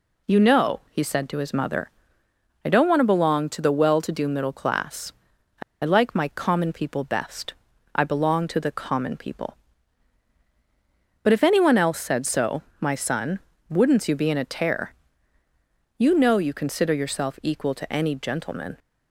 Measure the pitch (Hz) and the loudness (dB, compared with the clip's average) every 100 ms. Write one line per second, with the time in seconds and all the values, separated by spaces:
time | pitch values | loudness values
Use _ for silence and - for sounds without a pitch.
0 | _ _ - 202 214 269 123 - _ - | _ _ 2 4 6 6 2 -4 _ -4
1 | 151 139 139 147 143 139 131 - - _ | -2 -2 -4 -6 -4 -4 -2 -4 -6 _
2 | _ _ _ _ _ _ 151 196 349 320 | _ _ _ _ _ _ 0 2 4 4
3 | 233 185 160 151 151 - 151 143 156 156 | 4 4 2 2 -2 -2 0 2 4 2
4 | 160 156 143 143 135 - 131 50 - - | 0 -4 -2 -2 -4 -4 -2 -2 -4 -12
5 | - _ _ _ _ _ - _ 151 196 | -16 _ _ _ _ _ -20 _ 2 2
6 | 240 175 147 - - 175 165 - 151 143 | 2 -2 -4 -4 -2 0 -2 -4 -6 -6
7 | 135 110 - - - - _ _ _ - | -4 -4 -6 -14 -16 -18 _ _ _ -4
8 | 147 147 156 160 170 160 151 - - 131 | -2 0 0 0 -2 -4 -4 -8 -4 -4
9 | 123 151 - - - _ _ _ _ _ | -4 -8 -12 -10 -12 _ _ _ _ _
10 | _ _ _ _ _ _ _ _ _ _ | _ _ _ _ _ _ _ _ _ _
11 | _ _ 214 214 311 403 349 226 165 160 | _ _ 0 4 4 4 4 4 4 0
12 | - 123 135 - 117 156 _ _ 147 139 | -2 -2 0 -2 -2 -4 _ _ -4 -2
13 | - 120 120 190 _ _ _ 160 269 247 | -4 -4 -4 -6 _ _ _ 0 4 2
14 | - 143 156 147 127 - 165 - - _ | 2 -2 0 -2 -4 -4 -2 -2 -6 _
15 | _ _ _ _ _ _ _ _ _ _ | _ _ _ _ _ _ _ _ _ _
16 | 247 349 247 220 151 - 147 - 165 147 | 2 4 4 2 0 -4 -6 -2 -2 -2
17 | 139 - 135 - - 151 143 131 - 147 | -4 -4 -6 -4 -6 -4 -4 -6 -6 -2
18 | 160 135 - 143 - - 78 - _ _ | -2 -4 -6 -6 -8 -10 -10 -14 _ _
19 | _ | _